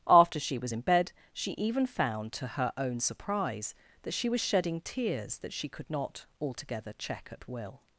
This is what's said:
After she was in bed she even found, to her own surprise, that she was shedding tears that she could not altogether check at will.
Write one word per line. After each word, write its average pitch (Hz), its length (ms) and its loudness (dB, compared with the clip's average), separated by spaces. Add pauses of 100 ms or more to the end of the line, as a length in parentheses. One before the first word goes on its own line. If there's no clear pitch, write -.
After 170 320 10
she 139 180 -4
was 120 160 -4
in 113 80 -2
bed 175 320 4 (200)
she - 200 -6
even 233 340 0
found, 113 480 -2
to 131 140 -6
her 127 300 0
own 127 220 -2
surprise, 123 760 -4 (300)
that - 100 -6
she - 160 0
was 233 100 2
shedding 175 400 0
tears 165 580 -4
that - 140 -10
she - 160 -6
could - 220 -10
not 143 360 -4 (140)
altogether 117 580 -6
check - 340 -8
at - 160 -14
will. 120 340 -10 (160)